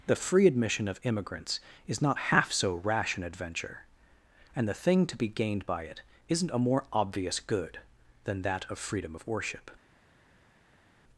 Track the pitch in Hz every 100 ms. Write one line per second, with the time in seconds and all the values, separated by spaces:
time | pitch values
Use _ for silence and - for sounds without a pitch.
0 | - 123 - 185 190 123 110 - 104 95
1 | 127 107 92 - - - - - - -
2 | 143 127 - 170 - - 101 87 104 110
3 | 98 - 87 - 85 85 - - - _
4 | _ _ _ _ - - 107 95 - 185
5 | 175 - 113 104 110 104 - 85 80 -
6 | - - _ 170 180 120 123 135 - 110
7 | 101 98 90 - - 104 82 - - -
8 | - _ - 98 95 95 - 98 - 101
9 | 82 80 - 107 - - - - _ _
10 | _ _ _ _ _ _ _ _ _ _
11 | _